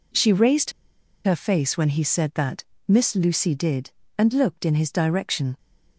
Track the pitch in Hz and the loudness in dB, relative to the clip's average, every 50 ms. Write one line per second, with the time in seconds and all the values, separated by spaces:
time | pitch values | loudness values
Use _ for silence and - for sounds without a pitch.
0 | _ _ - - - 226 196 180 226 254 285 302 - - - _ _ _ _ _ | _ _ -6 0 2 2 4 4 4 4 2 0 -2 -6 -10 _ _ _ _ _
1 | _ _ _ _ _ 196 180 - - - 196 165 139 - - - 156 151 143 160 | _ _ _ _ _ -2 -2 0 0 -2 0 0 0 -2 -2 0 0 0 0 0
2 | 151 - - - 160 151 _ - 143 131 - - - _ - - _ - 190 233 | -2 -2 -2 -2 -2 -2 _ -4 -4 -4 -4 -10 -16 _ -20 -10 _ 2 2 4
3 | 240 - - 196 170 175 165 - - 185 147 139 170 165 139 131 135 - _ _ | 2 2 -2 0 0 0 0 0 -2 -2 -2 0 -2 -2 -2 -2 -6 -10 _ _
4 | - - _ - 220 226 240 277 277 185 - _ - 165 151 151 160 143 - 180 | -20 -10 _ 0 0 2 2 2 0 0 -2 _ -2 0 0 0 0 -2 -2 -2
5 | 160 160 165 190 202 - - - 139 131 131 _ _ _ _ _ _ _ _ | 0 0 0 -2 -4 -4 -6 -4 -4 -6 -6 _ _ _ _ _ _ _ _